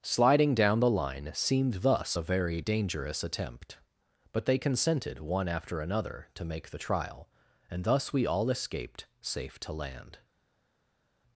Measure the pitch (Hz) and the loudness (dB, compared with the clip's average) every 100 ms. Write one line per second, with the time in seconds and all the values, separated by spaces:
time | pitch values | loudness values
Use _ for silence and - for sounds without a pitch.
0 | - - 120 147 147 117 104 110 123 101 | -2 4 6 8 6 6 6 6 4 4
1 | 69 67 71 - - 135 135 95 123 131 | 0 -4 -8 -4 0 2 2 2 2 2
2 | - 87 80 92 87 85 78 107 98 78 | 0 -4 0 0 0 -2 0 0 0 -2
3 | 71 - 82 - 85 62 - - _ _ | -6 -6 -6 -4 -6 -8 -18 -20 _ _
4 | _ _ _ 110 117 131 143 123 - 160 | _ _ _ -2 2 2 2 0 2 0
5 | - 76 78 95 90 85 - 82 80 107 | -2 -8 -2 0 0 -2 -4 -4 -2 -2
6 | - 60 - - 82 80 - 85 - 92 | -4 -10 -14 -8 -6 -6 -8 -12 -2 -2
7 | 73 - - _ _ _ _ 90 92 139 | -2 -10 -18 _ _ _ _ -4 2 2
8 | - 139 85 85 117 123 - 71 62 - | 2 0 2 2 0 -2 -4 -6 -8 -14
9 | - _ - - 67 - - 78 69 65 | -20 _ -8 -6 -8 -10 -8 -6 -6 -8
10 | - - _ _ _ _ _ _ _ _ | -16 -20 _ _ _ _ _ _ _ _
11 | _ _ _ | _ _ _